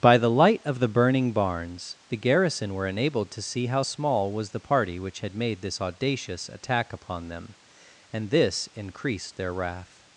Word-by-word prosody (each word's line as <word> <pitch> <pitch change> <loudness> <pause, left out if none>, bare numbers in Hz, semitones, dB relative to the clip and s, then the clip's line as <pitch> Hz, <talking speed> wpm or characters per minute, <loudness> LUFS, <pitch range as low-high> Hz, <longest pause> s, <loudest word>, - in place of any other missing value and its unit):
By 120 0 +10
the 120 -1 +3
light 165 - +7
of 145 -4 -2
the 125 - +4
burning 125 +2 +4
barns 90 -4 -3
the 120 - -3
garrison 130 - +2
were 95 0 -2
enabled 110 - -1
to 110 - -10
see 120 +5 -3
how 135 +2 +1
small 135 -7 0
was 105 -1 -5
the - - -7
party 105 -11 +1
which 95 0 -8
had 100 -2 -7
made 115 -1 -2
this 95 -3 -5
audacious 95 +2 -3
attack 120 -3 -2
upon 85 -2 -9
them; 85 0 -13 0.6
and 110 -2 -5
this - - +3
increased 95 -4 -6
their 95 -1 -4
wrath. 90 0 -7
110 Hz, 185 wpm, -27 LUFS, 95-125 Hz, 0.6 s, By